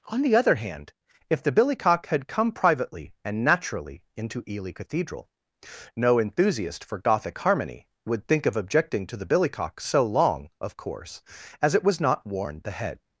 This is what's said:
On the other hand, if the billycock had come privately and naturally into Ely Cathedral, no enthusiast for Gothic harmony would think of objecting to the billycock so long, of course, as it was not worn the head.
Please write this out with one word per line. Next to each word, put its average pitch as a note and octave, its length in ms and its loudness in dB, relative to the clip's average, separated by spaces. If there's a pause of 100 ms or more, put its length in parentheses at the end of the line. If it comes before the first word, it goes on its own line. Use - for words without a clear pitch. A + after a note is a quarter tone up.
On A#3+ 120 -2
the C4 140 4
other A3+ 200 6
hand, F2 380 -10 (360)
if D3+ 140 0
the D3 80 2
billycock F#3 560 4
had C#3+ 200 -2
come A3+ 240 0
privately B2+ 640 0 (100)
and G#2+ 200 -4
naturally G2+ 600 -2 (140)
into A2+ 300 -8
Ely G2+ 240 -8
Cathedral, F#2+ 580 -8 (680)
no A#2+ 240 6
enthusiast A2 640 0
for - 160 -8
Gothic A2 380 0
harmony G#2+ 500 -2 (180)
would A2 220 -4
think D#3 180 2
of A2+ 120 2
objecting G#2+ 500 0
to - 100 -10
the G2 80 -8
billycock G2+ 540 -2
so C#3 260 2
long, G#2 440 0 (100)
of - 160 -8
course, - 460 -12 (400)
as D3+ 140 2
it - 80 2
was F#3 180 2
not B2+ 240 0
worn E2+ 380 -6
the G#2 80 -8
head. F2+ 280 -8 (200)